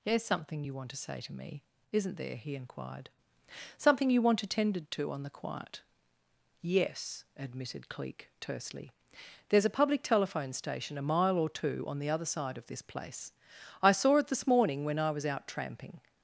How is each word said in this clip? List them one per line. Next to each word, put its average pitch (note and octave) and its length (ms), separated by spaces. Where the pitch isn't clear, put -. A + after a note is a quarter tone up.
"There's A3 200
something D#3 400
you C#3 100
want C3 200
to C#3+ 40
say C3 260
to - 100
me, - 300
isn't F#3+ 240
there?" C3 200
he C#3 200
inquired. B2+ 540
"Something C#4 320
you B3 140
want A#3 200
attended G3 500
to D3 200
on C#3 120
the C#3 60
quiet?" - 520
"Yes," - 640
admitted B2+ 540
Cleek, - 400
tersely. - 520
"There's G3+ 160
a G#3 100
public C#4+ 260
telephone F3 520
station C#3 420
a C#3 60
mile F3 340
or D#3 140
two C3+ 360
on C#3+ 120
the C#3+ 100
other D#3+ 160
side C3+ 320
of A#2+ 120
this A#2+ 120
place - 540
I G3 100
saw C4+ 240
it D4 120
this - 180
morning F3 400
when D3+ 120
I D#3 120
was D3 160
out C#3 200
tramping. - 540